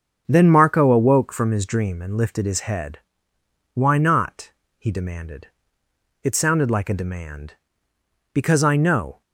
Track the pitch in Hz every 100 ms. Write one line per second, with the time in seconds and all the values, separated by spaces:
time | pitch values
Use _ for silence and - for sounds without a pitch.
0 | _ _ - 156 175 156 156 165 139 120
1 | 117 135 120 - 113 107 95 113 104 87
2 | 90 107 117 - 101 95 - 98 76 -
3 | _ _ _ _ _ _ _ - 135 147
4 | 160 151 95 - - _ _ _ 117 95
5 | 90 85 82 71 - _ _ _ _ _
6 | _ _ 135 - 156 160 127 110 98 92
7 | 90 90 80 73 76 _ _ _ _ _
8 | _ _ _ 143 143 156 151 143 165 143
9 | 71 - _